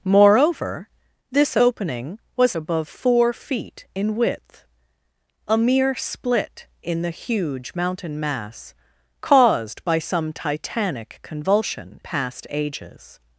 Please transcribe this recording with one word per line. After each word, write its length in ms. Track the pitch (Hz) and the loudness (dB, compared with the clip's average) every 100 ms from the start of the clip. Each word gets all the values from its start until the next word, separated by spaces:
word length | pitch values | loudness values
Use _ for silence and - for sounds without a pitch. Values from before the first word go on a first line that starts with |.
Moreover, 840 | 185 202 202 214 311 - 92 107 214 _ _ _ _ | 4 8 8 8 4 0 -6 -8 -12 _ _ _ _
this 240 | 269 294 | 2 2
opening 640 | - 247 - 185 120 127 208 _ | 4 2 2 -6 -4 -8 -12 _
was 220 | - 247 | 0 0
above 340 | 165 156 165 156 | 0 -2 -2 -2
four 440 | - 247 240 233 | -2 2 4 2
feet 540 | 233 - 247 107 - - | -2 -6 -6 -6 -14 -12
in 200 | 196 208 | -4 -4
width, 500 | 214 220 104 _ - _ _ _ _ _ _ _ _ - | 0 -2 -2 _ -20 _ _ _ _ _ _ _ _ -2
a 100 | 226 | 0
mere 360 | 233 262 262 | 2 2 0
split 720 | 262 - - 247 233 - - - _ | -2 -10 -8 -2 -2 -2 -12 -20 _
in 200 | - 165 | -4 -4
the 80 | 170 | -4
huge 640 | 165 - 220 160 135 127 | -6 -4 -2 -2 -4 -8
mountain 460 | 175 180 185 165 151 | -4 -4 -4 -8 -6
mass 540 | 151 131 107 - - _ _ _ _ _ | -4 -4 -8 -14 -20 _ _ _ _ _
caused 640 | - 269 240 139 110 - | 4 6 6 2 -4 -8
by 140 | - 165 | -2 -2
some 340 | - 170 156 | 0 -2 -2
titanic 840 | - 151 151 - - 202 127 110 - | -6 -6 -4 -6 -4 -4 -4 -10 -18
convulsion 800 | - 151 156 208 220 - 90 - | -10 -6 2 2 0 -10 -14 -18
past 480 | - 147 127 - - | -6 -4 -4 -8 -8
ages. 680 | 147 147 - 87 85 - - _ | -4 -4 -8 -14 -18 -20 -20 _